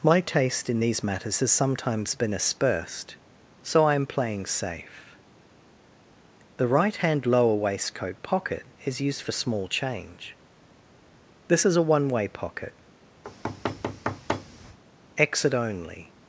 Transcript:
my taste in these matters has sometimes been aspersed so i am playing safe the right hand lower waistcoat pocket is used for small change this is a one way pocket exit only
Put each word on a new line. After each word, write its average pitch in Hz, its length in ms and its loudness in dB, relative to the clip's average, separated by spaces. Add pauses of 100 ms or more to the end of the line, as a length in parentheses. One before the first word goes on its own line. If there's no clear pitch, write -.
my 160 160 8
taste 139 480 0
in 117 140 2
these 117 240 0
matters 98 360 -4
has 123 120 2
sometimes 123 640 0
been 110 160 -2
aspersed - 840 -2 (440)
so 160 220 4
i 147 120 4
am 139 100 0
playing 107 400 -4
safe - 720 -8 (1400)
the 127 120 2
right 165 280 2
hand 156 300 0
lower 120 300 6
waistcoat 101 640 -4
pocket - 460 -4 (180)
is 131 160 -4
used 143 200 -2
for - 100 -6
small 104 360 -4
change 92 680 -8 (1120)
this 175 160 4
is 175 100 4
a 175 60 6
one 151 260 4
way 110 220 0
pocket - 460 -10 (2500)
exit 147 380 2
only 90 580 -4 (160)